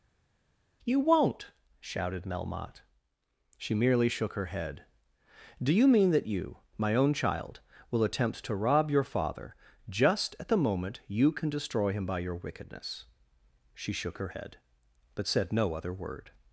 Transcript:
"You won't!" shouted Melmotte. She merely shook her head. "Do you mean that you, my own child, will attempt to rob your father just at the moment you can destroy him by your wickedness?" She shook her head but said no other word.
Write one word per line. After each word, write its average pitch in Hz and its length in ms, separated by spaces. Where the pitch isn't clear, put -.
"You 254 140
won't!" 311 520
shouted 90 440
Melmotte. 87 580
She - 180
merely 120 340
shook - 240
her 95 140
head. 82 380
"Do 131 120
you 233 140
mean 208 240
that 151 160
you, 98 300
my 107 180
own 139 180
child, 87 480
will 113 120
attempt 110 420
to - 100
rob 139 340
your 143 140
father - 520
just 131 500
at - 80
the 226 100
moment 101 500
you 120 240
can 156 180
destroy 113 440
him 101 120
by 92 140
your 87 160
wickedness?" - 680
She - 200
shook - 240
her 98 120
head - 320
but 101 80
said 98 240
no 104 240
other 87 180
word. 82 380